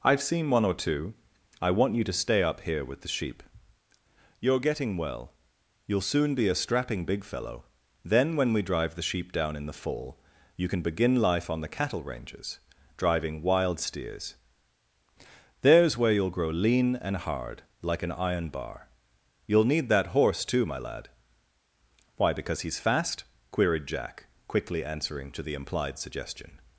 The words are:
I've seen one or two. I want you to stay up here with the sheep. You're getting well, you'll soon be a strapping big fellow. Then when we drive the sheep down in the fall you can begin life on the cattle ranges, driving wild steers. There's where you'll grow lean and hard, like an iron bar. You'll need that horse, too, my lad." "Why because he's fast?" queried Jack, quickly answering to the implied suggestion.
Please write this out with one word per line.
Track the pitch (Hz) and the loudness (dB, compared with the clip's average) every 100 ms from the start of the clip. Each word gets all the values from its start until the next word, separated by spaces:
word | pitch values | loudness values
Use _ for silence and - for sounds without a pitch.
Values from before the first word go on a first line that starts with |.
I've | 131 139 | 4 2
seen | - 170 156 | 0 -2 2
one | 123 | 4
or | 104 | 4
two. | 87 - 73 82 - _ _ _ _ | 0 -2 -2 -4 -12 _ _ _ _
I | 90 | 0
want | 95 127 | 4 2
you | 117 | 2
to | 107 | -2
stay | 87 - 107 | -2 0 2
up | 85 - | 2 -2
here | - 78 | -4 -4
with | 65 69 | -4 -10
the | - | -10
sheep. | - 71 - - - _ _ _ _ _ _ _ _ | -6 -8 -10 -20 -20 _ _ _ _ _ _ _ _
You're | 123 131 | 0 2
getting | 139 151 127 90 | 0 -2 -2 -2
well, | 76 60 60 _ _ _ _ _ | -4 -6 -12 _ _ _ _ _
you'll | - 101 - | -2 -2 0
soon | 147 147 | 0 2
be | 131 104 | 2 2
a | |
strapping | 85 - 123 127 101 | 0 0 -2 -2 -4
big | 85 101 | -2 -4
fellow. | - 64 57 60 - _ _ _ | -4 -10 -8 -12 -16 _ _ _
Then | 87 110 151 | 2 4 4
when | 160 127 | 2 2
we | 110 | 2
drive | 92 85 82 | 2 0 0
the | 85 | -2
sheep | - 90 82 | -4 -4 -4
down | 82 78 | -2 -2
in | 76 73 | -4 -8
the | - | -8
fall | 80 62 64 - _ _ _ - | -6 -6 -8 -14 _ _ _ -4
you | |
can | 90 95 | -2 0
begin | 85 82 120 127 | -2 2 2 4
life | 101 87 - | 2 2 -2
on | 80 | -6
the | 78 | -6
cattle | - 147 92 | -6 -4 -4
ranges, | 69 60 62 76 - - _ _ _ | -8 -10 -12 -14 -14 -16 _ _ _
driving | - 87 82 78 78 | -2 2 2 0 -2
wild | 85 92 92 85 | 2 2 2 -2
steers. | - 76 58 52 - - _ _ _ _ _ _ _ _ - - _ _ | -6 -8 -10 -10 -14 -16 _ _ _ _ _ _ _ _ -20 -20 _ _
There's | 131 165 175 120 | 8 8 8 4
where | 117 | 4
you'll | 104 95 | 4 2
grow | 90 80 | 0 0
lean | 82 107 123 123 123 | 2 4 4 2 0
and | 95 | -4
hard, | 98 - 71 58 57 _ _ | -4 -4 -4 -6 -12 _ _
like | 85 85 | -4 -2
an | 87 | -4
iron | 82 92 90 82 | -2 -2 -2 -4
bar. | 69 57 52 - _ _ _ _ _ - | -6 -10 -12 -18 _ _ _ _ _ 4
You'll | 107 | 4
need | 113 160 120 | 6 2 4
that | 104 90 | 2 4
horse, | 113 120 92 | 4 4 2
too, | - 123 | 0 0
my | 98 67 | 0 -4
lad." | 58 55 - _ _ _ _ _ _ _ _ _ _ - | -8 -10 -12 _ _ _ _ _ _ _ _ _ _ 0
"Why | 92 | 2
because | 78 - 80 | 2 -4 -4
he's | 85 - 113 | -4 -2 0
fast?" | 131 170 - - _ _ | 0 -2 -8 -14 _ _
queried | - 92 82 | 2 2 2
Jack, | 71 76 57 - - _ - | -2 -8 -8 -14 -20 _ -4
quickly | 107 - 85 | -4 -2 -6
answering | 71 78 - 71 69 | -4 -6 -6 -8 -10
to | 76 | -10
the | 76 | -8
implied | 71 69 85 71 67 | -8 -4 -4 -4 -6
suggestion. | - - - - - - - | -8 -8 -10 -14 -16 -20 -20